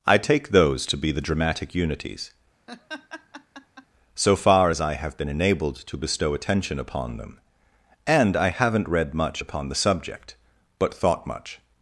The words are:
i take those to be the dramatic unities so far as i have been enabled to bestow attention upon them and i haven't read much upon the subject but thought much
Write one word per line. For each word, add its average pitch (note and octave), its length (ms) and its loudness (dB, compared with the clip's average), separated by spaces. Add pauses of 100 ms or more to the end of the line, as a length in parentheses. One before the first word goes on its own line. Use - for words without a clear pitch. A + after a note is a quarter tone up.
i G#2 100 8
take D3 320 0
those D#2 380 6
to D2+ 100 -2
be D#2 140 -2
the C#2+ 100 -2
dramatic D#2+ 540 -2
unities D#2 560 -4 (1800)
so G2 220 2
far F#2 340 6
as E2 120 0
i D2+ 140 -2
have D2+ 220 -8
been D2+ 120 -4
enabled D2+ 480 0 (100)
to - 100 -10
bestow D2 380 -2
attention F#2+ 440 -2
upon B1+ 400 -8
them - 200 -16 (680)
and B2+ 300 4
i F2+ 140 2
haven't A2 380 0
read D#2+ 260 0
much D#2 280 -2
upon C#2+ 300 -8
the D2 60 -8
subject - 600 -2 (440)
but - 140 0
thought - 340 0
much - 320 -12 (220)